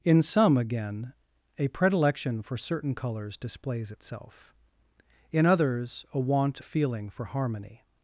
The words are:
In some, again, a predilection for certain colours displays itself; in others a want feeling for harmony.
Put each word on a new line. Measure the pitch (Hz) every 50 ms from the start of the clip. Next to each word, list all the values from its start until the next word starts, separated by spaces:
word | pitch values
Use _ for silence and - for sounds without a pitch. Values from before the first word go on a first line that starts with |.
| _
In | 175 160 160 156
some, | - - 214 226 190 143
again, | 127 120 110 120 113 107 104 104 104 117 127 - _ _ _ _ _ _ _ _ -
a | 143
predilection | 135 - - 180 190 190 180 151 143 139 - - 135 120 110
for | 107 - 131
certain | 117 - - 170 151 - 143 127
colours | - - 123 110 110 107 104 101
displays | - - 117 - - - 139 120 117 113 101
itself; | 107 _ - - 117 107 - - - - - _ _ _ _ _ _ _ _ _ _ _ _ _ _ _ _ _
in | - 156 156
others | 170 190 170 156 135 123 120 120 123 - - - _ -
a | 139
want | 131 127 139 139 139 139 131 -
feeling | - - - 156 147 131 120 107 104 101
for | - - 117
harmony. | - - 135 135 120 110 104 101 101 107 _ _ _ _ _